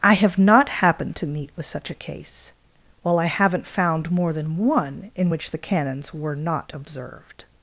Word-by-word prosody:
I 200 - +9
have 205 -2 +3
not 220 +8 +7
happened 175 -3 +1
to 170 - -4
meet 145 -1 -7
with 165 - -8
such - - -6
a - - -10
case, - - -11 0.5
while 175 -1 +2
I 165 - +1
haven't 185 +1 +1
found 165 -3 -1
more 175 -2 0
than 155 +1 -5
one 210 - -1
in 185 -1 +1
which 165 -2 -2
the 155 - -5
canons 145 -5 -4
were 155 -1 -5
not 155 +2 -4
observed. 135 -3 -13
165 Hz, 190 wpm, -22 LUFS, 155-185 Hz, 0.5 s, I